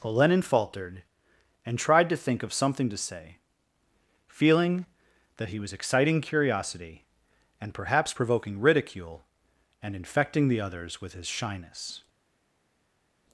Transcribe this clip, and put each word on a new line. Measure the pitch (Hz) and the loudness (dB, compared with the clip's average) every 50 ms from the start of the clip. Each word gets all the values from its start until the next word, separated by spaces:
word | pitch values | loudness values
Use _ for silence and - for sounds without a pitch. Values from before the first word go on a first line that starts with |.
| - | -6
Olenin | 113 110 120 143 165 180 185 | 0 4 4 6 6 6 2
faltered, | 180 - 139 117 104 - - 101 95 87 90 92 _ _ _ _ _ _ _ _ _ _ _ _ _ | 2 2 2 2 2 0 -8 -12 -12 -10 -12 -16 _ _ _ _ _ _ _ _ _ _ _ _ _
and | 123 120 | -6 -4
tried | 120 - - 156 165 170 165 | -2 4 6 6 6 6 4
to | 175 | 0
think | 147 - - 123 107 - | -2 -2 -2 -2 -2 -4
of | 117 - | -6 -2
something | - 139 139 135 - 135 113 | 0 0 0 0 0 -2 -2
to | 101 | -2
say, | 95 - - 95 87 80 82 87 _ _ _ _ _ _ _ _ _ _ _ _ _ _ _ _ _ _ | -6 -8 -10 -10 -14 -16 -18 -20 _ _ _ _ _ _ _ _ _ _ _ _ _ _ _ _ _ _
feeling | _ - - 147 156 160 165 175 175 180 180 180 _ _ _ _ _ _ _ _ _ _ | _ -2 4 6 6 6 6 4 2 0 -2 -4 _ _ _ _ _ _ _ _ _ _
that | - 110 87 | -8 -8 -6
he | 98 110 | -6 -8
was | 101 98 98 | -8 -10 -10
exciting | 98 - - - 131 139 156 160 156 | -10 -4 0 2 4 4 4 2 0
curiosity | 135 - 160 151 143 131 110 98 98 - - 85 85 82 80 - _ _ _ _ _ _ _ _ _ _ _ _ | 0 0 0 0 2 2 0 0 -4 -6 -10 -12 -14 -16 -16 -20 _ _ _ _ _ _ _ _ _ _ _ _
and | 107 107 - | -12 -10 -8
perhaps | - 98 - 127 151 151 - | -8 -4 0 2 2 2 0
provoking | - - 127 113 120 113 - 104 101 98 | -4 -4 0 0 0 0 0 -6 -8 2
ridicule | 110 151 165 147 113 - - 95 87 82 82 82 _ _ _ _ _ _ _ _ _ _ _ _ | 4 4 4 4 0 -2 -12 -12 -12 -12 -16 -18 _ _ _ _ _ _ _ _ _ _ _ _
and | - 104 101 | -10 -10 -8
infecting | 95 87 - - 147 143 - - 156 143 135 | -10 -12 -2 0 0 0 2 0 2 2 2
the | 120 110 | 2 0
others | 101 95 92 87 85 85 - - | -2 -6 -8 -10 -10 -12 -12 -12
with | 101 90 | -14 -14
his | - 90 85 | -12 -12 -10
shyness. | - - - 120 107 101 92 82 78 - - - - - - _ _ _ _ _ _ _ _ _ _ _ _ _ _ _ _ _ _ _ _ _ _ _ _ _ _ | -8 -8 -6 -6 -6 -8 -10 -12 -16 -16 -14 -14 -14 -14 -16 _ _ _ _ _ _ _ _ _ _ _ _ _ _ _ _ _ _ _ _ _ _ _ _ _ _